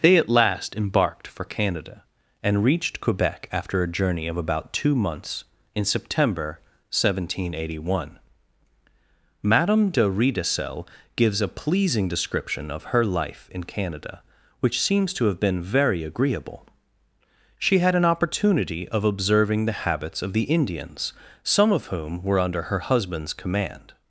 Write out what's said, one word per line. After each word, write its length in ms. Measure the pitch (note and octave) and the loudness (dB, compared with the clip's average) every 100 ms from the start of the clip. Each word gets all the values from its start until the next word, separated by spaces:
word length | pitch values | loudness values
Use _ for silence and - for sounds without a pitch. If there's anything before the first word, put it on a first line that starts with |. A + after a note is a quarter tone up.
They 160 | E3 F#3 | 8 6
at 120 | - | 6
last 460 | A#2 A2 F2+ - | 4 4 0 -8
embarked 520 | - G2+ G2 F2 - - | -4 2 4 2 -2 -18
for 180 | - | -10
Canada, 580 | F#2 - G#2 E2+ E2+ - _ _ _ _ | -8 -2 -2 -2 -8 -18 _ _ _ _
and 220 | G#2 G2+ | 0 4
reached 380 | A2+ E3 - - | 4 2 -2 -2
Quebec 460 | - F#2+ F2 - - | -2 2 0 -2 -6
after 320 | F2+ - F#2+ | -6 -2 -2
a 80 | F2 | -2
journey 360 | E2+ F#2+ E2+ D#2+ | 0 0 0 -2
of 80 | |
about 380 | E2+ D#2+ D#2+ - | -4 -2 -4 -4
two 220 | - D3 | -2 0
months, 480 | C#3 G2 D#2 - - - _ _ | 2 0 -4 -10 -12 -12 _ _
in 100 | G#2 | -4
September, 760 | G2+ G#2 - - C#3 E2 D2+ D#2+ _ _ _ | -2 -4 -4 0 0 0 -6 -10 _ _ _
seventeen 640 | - G#2+ F#2+ F2 - F2+ | 0 0 0 -4 -4 -4
eighty 380 | D#2+ D#2+ D#2+ D#2+ | -4 -6 -6 -2
one. 260 | F#2 C#2+ - _ _ _ _ _ _ _ _ _ _ _ _ | -2 -2 -14 _ _ _ _ _ _ _ _ _ _ _ _
Madame 480 | G#2 A#2 F3 G#3+ G3+ | 2 4 4 4 4
de 180 | C#3 G#2 | 2 2
Riedesel 760 | F#2+ B2+ A2 E2 - C2+ D2+ - - _ | 2 0 0 -4 -4 -6 -8 -12 -18 _
gives 240 | - A2+ G2+ | 2 2 2
a 80 | G2+ | -4
pleasing 600 | - - F#3+ F#3+ A#2+ F#2+ | -2 -2 0 0 0 0
description 640 | E2+ - D#2+ - - D2 | -2 -4 -4 -4 -8 -6
of 140 | D2+ | -8
her 200 | - B2 | -2 0
life 420 | A2 F2+ C#2+ - - | 2 0 -2 -10 -12
in 120 | F#2 | -10
Canada, 600 | F2 - F#2 D2+ - - _ _ _ _ | -8 -4 -4 -6 -12 -16 _ _ _ _
which 220 | A#2+ - | -2 0
seems 320 | - G3+ F#3+ | 0 2 0
to 120 | - | 0
have 140 | A2 F#2 | 0 2
been 220 | G2+ F#2 | 0 0
very 420 | F2 B2 C#3+ F2+ | 0 2 2 0
agreeable. 600 | D#2 D2+ C#3 F2+ - - - _ _ _ _ _ _ _ _ _ | -4 -2 0 0 -6 -14 -20 _ _ _ _ _ _ _ _ _
She 180 | - F#3 | 2 4
had 160 | F3+ | 4
an 120 | F3+ | 4
opportunity 840 | F3 E3+ E3 - G#3 E3+ E2+ E2+ - | 2 2 0 2 2 2 0 -4 -2
of 140 | A2 | 2
observing 600 | G#2 G2 F#2+ G#2+ G#2+ G#2+ | 2 0 2 4 4 2
the 200 | A2 G#2 | 0 -2
habits 380 | F#2 D#2 D#2 - | -2 -2 -4 -6
of 100 | F#2+ | -2
the 100 | G#2 | -2
Indians, 680 | A2+ E3 A#2+ D#2+ - - - - - - | 2 0 0 -4 -10 -8 -10 -10 -20 -12
some 280 | - - G#3+ | -2 2 4
of 160 | F3 - | 2 -2
whom 360 | F2 D#2 F2 | -6 -4 -4
were 160 | F#2+ F#2+ | 2 2
under 240 | F#2 F2 | 2 -2
her 160 | E2 F#2+ | -2 -4
husband's 540 | - B2+ F#2 E2+ D#2 | 0 0 0 -6 -6
command. 600 | - F2+ G2 F2+ G1+ - _ _ | -6 -2 -2 -2 -8 -20 _ _